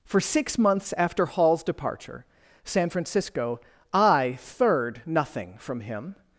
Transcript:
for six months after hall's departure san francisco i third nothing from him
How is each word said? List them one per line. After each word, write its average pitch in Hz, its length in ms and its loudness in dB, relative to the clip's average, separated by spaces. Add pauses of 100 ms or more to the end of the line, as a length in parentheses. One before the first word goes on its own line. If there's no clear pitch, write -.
for 202 140 2
six - 380 -2
months 196 400 2
after 175 280 0
hall's 165 380 2
departure - 640 -6 (380)
san 175 260 0
francisco 156 720 -4 (320)
i 151 480 4
third 135 680 0
nothing 135 520 -4
from 123 220 -8
him 110 360 -10 (220)